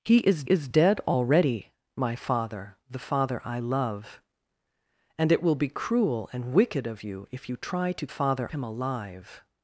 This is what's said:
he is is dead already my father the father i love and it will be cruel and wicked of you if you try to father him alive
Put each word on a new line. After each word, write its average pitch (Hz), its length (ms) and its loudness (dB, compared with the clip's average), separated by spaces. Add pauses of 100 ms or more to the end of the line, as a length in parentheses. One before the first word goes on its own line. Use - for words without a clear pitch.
he 233 160 6
is 165 240 2
is 147 260 2
dead 165 340 4
already 127 720 2 (220)
my 120 200 -2
father 107 640 -4 (120)
the 127 100 -8
father 135 460 -2
i 120 140 -4
love 120 640 -4 (960)
and 160 120 2
it 170 120 2
will 165 120 4
be 135 140 -2
cruel 151 640 -2
and 123 200 -6
wicked 147 340 2
of 113 160 -8
you 98 260 -8
if - 180 -12
you 127 100 -6
try 180 360 -4
to - 140 -8
father 135 440 -2
him 143 120 -6
alive 110 800 -8 (200)